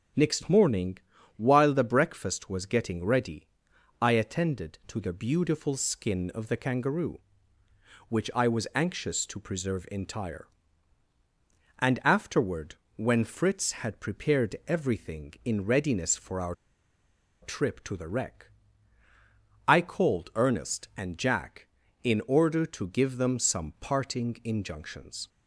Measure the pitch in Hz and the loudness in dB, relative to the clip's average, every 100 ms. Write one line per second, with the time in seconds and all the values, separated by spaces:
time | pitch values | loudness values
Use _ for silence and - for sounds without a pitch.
0 | _ - 151 - - 196 185 98 90 92 | _ 2 2 2 4 6 6 2 -2 -8
1 | _ _ - - 113 143 147 139 117 120 | _ _ -20 0 6 8 8 4 4 4
2 | 160 - 95 - - 95 95 117 - 87 | 2 -2 -6 -6 -6 -6 0 0 0 -4
3 | 90 127 127 76 _ _ _ _ _ _ | 0 0 0 -12 _ _ _ _ _ _
4 | 120 117 110 - 170 127 80 - - 117 | 2 4 2 0 0 -2 -8 -10 -8 -6
5 | 95 90 110 165 170 151 151 139 - - | -6 -4 -2 0 0 -2 -2 -2 -4 -4
6 | 113 92 90 113 110 120 139 127 127 156 | -2 -2 -2 -6 -6 -4 -2 -2 -2 -4
7 | 135 - _ _ _ _ _ _ _ - | -4 -8 _ _ _ _ _ _ _ -20
8 | - 110 - 123 120 113 - 131 175 - | -2 -2 0 2 2 2 0 -2 -2 -4
9 | - - - 104 - 95 92 95 - 101 | -6 -6 -6 -10 -6 -6 -2 -4 -6 -8
10 | 87 113 92 71 - _ _ _ _ _ | -6 -6 -8 -10 -16 _ _ _ _ _
11 | _ _ _ _ _ _ _ - 127 120 | _ _ _ _ _ _ _ 0 2 4
12 | 143 202 - 165 101 82 76 - _ - | 4 4 2 0 0 -4 -8 -18 _ -4
13 | 113 117 110 - 175 196 - - 117 - | 2 2 2 0 0 0 -6 -4 -6 -6
14 | - 101 151 143 113 - - 170 135 110 | -10 -4 0 2 2 -4 -4 -2 0 -2
15 | - 80 71 - - 107 95 131 147 104 | -4 -12 -12 -8 -2 -2 2 2 2 -2
16 | 82 - - 92 87 87 _ _ _ _ | -2 -4 -4 -6 -4 -8 _ _ _ _
17 | _ _ _ _ - - 143 - - 95 | _ _ _ _ -14 -2 -2 -2 -10 -8
18 | 80 113 117 _ - _ _ _ _ _ | -4 -6 -6 _ -20 _ _ _ _ _
19 | _ _ _ _ _ _ - 160 175 - | _ _ _ _ _ _ 4 4 4 0
20 | 175 90 - 113 131 104 - - - - | 2 2 -2 2 2 2 -4 -10 -10 -8
21 | 92 85 127 110 65 - _ _ _ _ | -8 -2 0 0 -4 -20 _ _ _ _
22 | 127 107 - 139 165 160 160 - 92 120 | 0 0 2 2 4 0 -4 -4 -4 0
23 | 135 123 127 123 - 92 78 - - 139 | 0 0 -2 2 0 0 -6 -12 -4 -4
24 | - 127 120 113 117 110 92 78 85 - | -2 -4 -4 -4 -4 -4 -4 -10 -12 -14
25 | - - - _ | -14 -14 -16 _